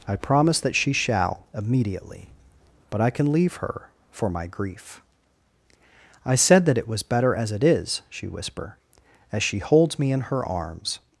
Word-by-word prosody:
I 100 - -3
promise 145 +9 +3
that - - -2
she 140 - +3
shall, 95 -9 0
immediately; 110 -3 -4 0.6
but 105 - -3
I 115 - +4
can 145 +3 0
leave 175 +3 +1
her, - - -9 0.2
for - - -3
my 85 -1 -6
grief. 95 0 -10 1.2
'I 130 - +2
said 180 +8 +7
that 145 -6 +3
it 115 - -3
was 110 -3 -4
better 125 +3 +1
as 115 -1 -4
it 105 - -4
is!' - - +2
she - - -10
whisper, - - -10 0.5
as - - -2
she 100 - -1
holds 155 +6 +4
me 135 -2 0
in 135 0 0
her 130 +1 -4
arms. 80 -3 -6
120 Hz, 170 wpm, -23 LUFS, 100-145 Hz, 1.2 s, said